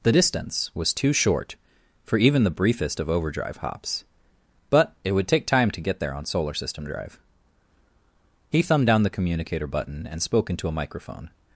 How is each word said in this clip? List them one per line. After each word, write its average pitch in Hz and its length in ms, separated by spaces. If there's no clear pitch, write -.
The 117 80
distance - 600
was 85 220
too 139 180
short 90 420
for - 140
even 127 260
the 90 160
briefest 95 400
of 78 80
overdrive 80 500
hops, - 460
but 156 320
it 98 80
would 95 160
take - 180
time 127 260
to - 100
get 90 180
there 71 140
on 73 120
solar 76 300
system - 300
drive. 52 340
He 165 140
thumbed 143 240
down 110 160
the 101 120
communicator 85 520
button 73 400
and 80 140
spoke - 280
into 90 180
a 80 60
microphone. - 560